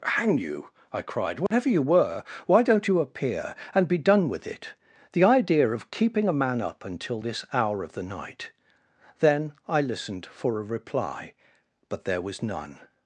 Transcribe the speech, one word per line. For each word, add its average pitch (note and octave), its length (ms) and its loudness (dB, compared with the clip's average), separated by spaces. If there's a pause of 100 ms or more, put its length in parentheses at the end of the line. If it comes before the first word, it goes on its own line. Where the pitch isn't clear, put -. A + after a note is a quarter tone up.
"Hang A3+ 340 2
you!" D2+ 320 -6 (240)
I G2 80 -4
cried, F2+ 380 -4
"whatever A3 300 0
you F#3 120 2
were, C3 420 2 (220)
why G#3+ 180 6
don't A3 260 4
you F#3 120 4
appear, B2+ 560 -4 (180)
and F#3+ 140 4
be F3 100 2
done F#3+ 320 4
with F2 180 -6
it? - 260 -12 (380)
The E3+ 120 4
idea F3+ 480 4
of A#2 200 -6
keeping A3 360 0
a F3+ 60 2
man B2+ 280 0
up F2 240 -8
until G#2 360 -6
this A2 340 -6
hour G#2+ 300 0
of D#2 100 -10
the F#2+ 100 -6
night!" F2+ 480 -10 (680)
Then D3 340 2 (140)
I D#3 140 2
listened G#2+ 440 -4
for A#2 340 -4
a G#2+ 40 -6
reply; G#2+ 680 -6 (560)
but - 160 -8
there F2+ 160 -2
was F#2+ 220 -6
none. D2 360 -6 (260)